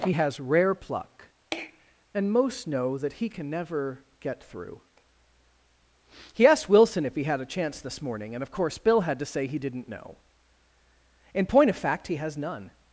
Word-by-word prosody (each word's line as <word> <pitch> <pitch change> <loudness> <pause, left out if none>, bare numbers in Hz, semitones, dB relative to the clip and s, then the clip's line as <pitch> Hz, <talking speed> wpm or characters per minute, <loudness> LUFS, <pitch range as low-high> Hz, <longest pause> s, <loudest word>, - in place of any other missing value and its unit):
He 185 - +2
has 150 -5 0
rare 165 +8 +3
pluck 185 - -10 0.8
and 200 0 -1
most 245 -1 +1
know 135 -2 -2
that 140 0 -5
he 230 0 -4
can 170 -9 -10
never 150 -5 -5 0.2
get - - -7
through. - - -14 1.5
He 230 - +8
asked 310 -10 +5
Wilson 210 -4 +7
if - - -5
he 150 - -2
had 145 -2 -1
a - - -7
chance 150 +2 -5
this 130 +2 -10
morning, 115 -5 -7
and 120 - -7
of 135 - -8
course 175 -6 -2
Bill 225 0 +4
had 150 -7 -3
to 145 - -4
say 140 -1 -4
he 150 +3 -5
didn't 125 -3 -8
know. - - -14 1.2
In 195 0 +1
point 275 +7 +7
of 195 - 0
fact - - -3
he 175 - -2
has 155 0 -7
none. 145 - -8
155 Hz, 185 wpm, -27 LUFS, 135-195 Hz, 1.5 s, He